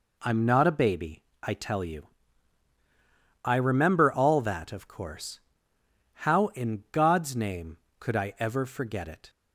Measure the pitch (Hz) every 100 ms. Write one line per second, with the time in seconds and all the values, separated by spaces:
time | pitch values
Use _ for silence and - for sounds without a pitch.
0 | _ _ 123 113 117 123 165 151 120 87
1 | 82 76 _ _ - 104 - 104 87 78
2 | - _ _ _ _ _ _ _ _ _
3 | _ _ _ _ - 123 127 131 165 180
4 | 143 131 139 156 110 87 - 98 - -
5 | 87 71 - - _ _ _ _ _ _
6 | _ - 147 170 208 131 117 104 _ 156
7 | 156 175 147 123 104 90 82 80 _ _
8 | - 110 101 - 113 127 131 - 117 104
9 | 80 78 - _ _